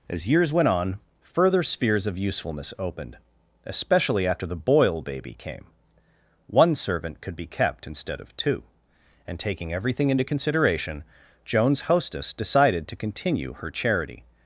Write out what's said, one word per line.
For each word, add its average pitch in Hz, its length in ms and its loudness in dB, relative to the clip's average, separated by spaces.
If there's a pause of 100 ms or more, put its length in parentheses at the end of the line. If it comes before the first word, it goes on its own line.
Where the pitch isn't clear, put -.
As 85 180 -4
years 156 240 2
went 156 160 4
on, 95 320 0 (220)
further 180 420 2
spheres 107 440 0
of 92 100 -4
usefulness 87 600 -4
opened, 76 400 -8 (480)
especially - 600 2
after 90 180 -2
the 87 100 -6
Boyle 95 460 4
baby 67 320 -8
came; - 340 -12 (800)
one 156 280 6
servant 82 460 -4
could 92 140 -8
be 82 120 -8
kept - 400 -2
instead 76 320 -8
of - 160 -18
two; - 280 -2 (600)
and 87 140 -8
taking 87 340 -4
everything 123 360 0
into 135 140 2
consideration, 135 800 0 (420)
Joan's 120 360 2
hostess 120 520 -2
decided 107 540 4
to - 80 -10
continue 104 580 -4
her 82 180 -10
charity. 78 540 -2 (200)